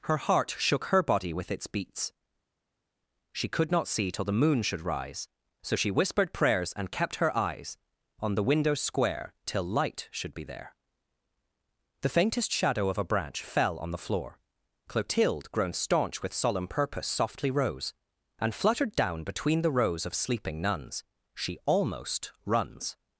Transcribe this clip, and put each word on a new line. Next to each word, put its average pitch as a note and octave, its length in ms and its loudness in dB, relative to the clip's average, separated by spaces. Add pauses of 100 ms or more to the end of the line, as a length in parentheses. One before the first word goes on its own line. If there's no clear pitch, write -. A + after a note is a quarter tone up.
Her D#3 120 2
heart - 400 2
shook - 280 2
her F#3+ 180 4
body F#2 300 2
with F2 180 -2
its - 160 -4
beats. - 440 -6 (1200)
She - 160 -4
could D#3 220 0
not E3+ 180 2
see F#2+ 220 0
till G2+ 140 -2
the G2+ 80 2
moon C3 300 4
should E2+ 200 -2
rise, C#2 460 -4 (340)
So - 140 0
she G2+ 140 0
whispered G#2+ 440 0
prayers G#2 400 2
and F#2+ 180 -4
kept - 240 -4
her D#3+ 200 0
eyes F#2 400 -4 (440)
On G#2 160 0
the G#2 80 2
window D3 320 4
square - 580 -2 (120)
Till G2 180 0
light A#2 480 -2
should - 240 -8
be D#2 80 -8
there. C2+ 320 -12 (1300)
The C3+ 120 0
faintest G#3+ 360 2
shadow A2+ 380 2
of F#2+ 100 0
a G2 60 0
branch E2+ 380 0
Fell G2+ 360 0
on E2+ 120 -4
the F2 120 -4
floor. F2 360 -2 (480)
Clotilde, F3 640 0
grown F#2 220 0
staunch - 480 0
With - 140 -4
solemn G2 320 0
purpose, - 400 -2
softly - 440 -2
rose A#2 420 -2 (460)
And A2 160 0
fluttered A#3 400 2
down F2 280 0
between D#3+ 400 0
the D#3+ 80 4
rows G#2 340 2
Of E2+ 100 -6
sleeping E2+ 460 -2
nuns. E2+ 420 -2 (320)
She - 300 -6
almost C#3+ 680 0 (120)
runs. G2+ 520 -2 (240)